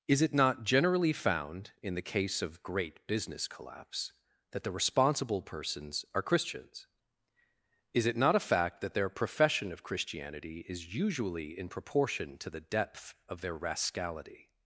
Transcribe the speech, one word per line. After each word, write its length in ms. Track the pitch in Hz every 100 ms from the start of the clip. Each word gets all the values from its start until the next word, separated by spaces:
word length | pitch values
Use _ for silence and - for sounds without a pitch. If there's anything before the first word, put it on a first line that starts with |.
| -
Is 140 | 139
it 120 | 156
not 300 | 143 131 127
generally 500 | 107 127 180 180 165
found, 580 | 151 107 82 73 87 101 _
in 140 | 101
the 60 | 90
case 400 | - 104 95 -
of 220 | 82 80
great 440 | - 92 82 - -
business 400 | 107 95 71 -
collapse, 640 | - 64 64 - - - _ _ _ _
that 120 | -
the 80 | 104
responsible 720 | 92 - - 135 147 123 101
persons 640 | - 82 - 73 73 - -
are 80 | 98
Christians? 680 | - 165 - - - - - _ _ _ _ _ _ _ _ _ _
Is 120 | 123
it 100 | 113
not 200 | 113 139
a 40 | 196
fact 420 | - 92 87 -
that 120 | 98
their 160 | 104 98
profession 640 | - 110 - 151 - 98
of 120 | 82
Christianity 840 | - 92 - 80 71 76 80 82 -
is 280 | 90 85
usually 640 | 107 208 139 101 85 76 85
in 120 | 90
proportion 680 | - - 143 135 - 78 69
to 120 | 110
the 120 | 80
depth 540 | 78 107 101 - - - -
of 140 | 87
their 140 | 90
rascality? 960 | 80 82 80 - - 87 80 - - _ _